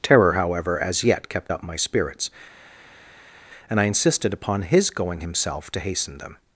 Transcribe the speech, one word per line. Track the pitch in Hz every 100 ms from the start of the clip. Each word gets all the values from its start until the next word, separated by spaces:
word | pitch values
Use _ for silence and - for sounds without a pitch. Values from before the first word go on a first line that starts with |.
Terror, | - 131 90
however, | 90 87 87 85 85
as | 92 90
yet | 117 95 -
kept | - -
up | 85
my | 85
spirits; | 82 - 113 73 - - - - - - - - - - - - - - - -
and | 107
I |
insisted | 104 101 170 - 107
upon | - - 101
his | 85 175 196
going | - 90 85
himself | 80 85 - 71 -
to | 95
hasten | 95 90 - 69
them. | - - _